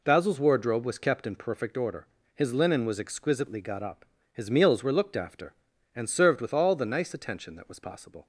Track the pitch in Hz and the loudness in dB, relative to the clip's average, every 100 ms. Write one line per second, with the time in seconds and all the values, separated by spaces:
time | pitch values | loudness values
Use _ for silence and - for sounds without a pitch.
0 | - 156 185 143 147 131 117 117 120 - | 4 4 2 2 4 4 2 0 -2 -4
1 | 143 131 117 95 - 110 117 131 117 85 | -2 -2 -4 -8 -8 -6 -6 -4 -4 -6
2 | - _ _ - 139 127 170 147 113 101 | -16 _ _ -4 -2 2 2 2 0 -2
3 | 101 - 151 131 143 107 98 98 101 - | -6 -6 -2 -2 -2 -6 -8 -6 -8 -10
4 | _ _ _ - 104 131 185 113 135 151 | _ _ _ -12 0 4 6 4 0 0
5 | 202 107 85 - 73 _ _ _ _ 120 | -2 -6 -8 -12 -18 _ _ _ _ -10
6 | 113 - 180 139 120 147 180 175 110 139 | -6 4 6 4 -2 2 2 2 -2 -4
7 | 180 - - 92 - 82 - - 90 90 | -6 -8 -10 -10 -12 -16 -16 -14 -14 -14
8 | - 82 | -18 -20